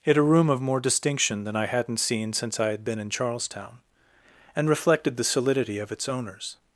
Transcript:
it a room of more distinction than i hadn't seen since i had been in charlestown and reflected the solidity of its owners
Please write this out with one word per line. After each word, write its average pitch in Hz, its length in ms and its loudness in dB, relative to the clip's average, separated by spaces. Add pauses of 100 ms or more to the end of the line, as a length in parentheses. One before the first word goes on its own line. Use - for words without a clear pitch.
it 151 140 4
a 151 60 6
room 160 260 6
of 131 120 2
more 131 180 0
distinction 135 640 0
than 107 120 -6
i 107 120 0
hadn't 120 320 -2
seen 110 340 -2
since - 260 -4
i 110 100 2
had 107 140 -6
been 110 160 -4
in 104 100 -8
charlestown 120 720 -6 (760)
and 151 120 0
reflected 151 500 2
the 120 60 -2
solidity 123 540 0
of 104 140 -6
its - 180 -6
owners 123 480 -8 (180)